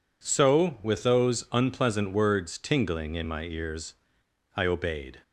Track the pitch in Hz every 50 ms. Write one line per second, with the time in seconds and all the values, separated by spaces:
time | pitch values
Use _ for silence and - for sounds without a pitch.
0 | _ _ _ _ - - - - 143 135 139 156 180 175 135 107 95 110 104 -
1 | - 123 123 123 123 123 120 110 - _ - 120 127 131 - - 135 120 101 104
2 | 104 95 95 104 107 104 101 98 85 80 - - - - 156 143 113 90 82 80
3 | 78 76 82 85 82 82 80 78 82 85 82 80 80 80 78 80 82 - - _
4 | _ _ _ _ _ _ _ _ _ _ _ 104 92 90 90 82 - 85 80 73
5 | 67 65 65 - _ _